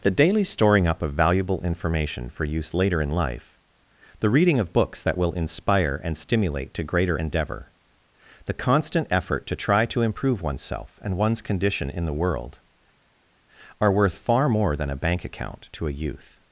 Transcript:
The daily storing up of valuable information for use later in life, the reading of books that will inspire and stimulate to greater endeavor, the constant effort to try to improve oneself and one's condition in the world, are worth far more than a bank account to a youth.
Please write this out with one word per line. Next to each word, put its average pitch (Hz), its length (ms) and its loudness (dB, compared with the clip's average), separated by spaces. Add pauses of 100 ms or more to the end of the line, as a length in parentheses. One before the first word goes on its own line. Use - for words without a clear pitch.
The 101 80 4
daily 180 320 4
storing 104 440 4
up 82 160 0
of 76 100 -2
valuable 90 500 2
information 80 680 -4
for - 120 -8
use 78 300 -4
later 87 300 2
in 73 80 -2
life, 76 480 -4 (600)
the 107 120 2
reading 156 260 4
of 95 160 -2
books - 300 0
that 80 120 0
will 87 180 0
inspire 85 720 0
and 80 140 -4
stimulate 76 560 -2
to - 100 -6
greater 87 360 0
endeavor, 76 560 -4 (720)
the - 80 -4
constant 156 580 0
effort 90 360 -2
to - 100 -4
try 107 300 2
to 120 140 -2
improve 113 400 0
oneself 65 600 -6
and 92 140 -2
one's 110 240 2
condition 95 480 -2
in 85 160 -4
the 78 80 -2
world, 73 480 -2 (1200)
are 104 120 4
worth 98 260 2
far 131 320 2
more 104 260 2
than 71 140 -4
a 71 60 -2
bank 82 280 -2
account - 500 -12
to 80 140 -6
a 71 40 -2
youth. 71 500 -8 (100)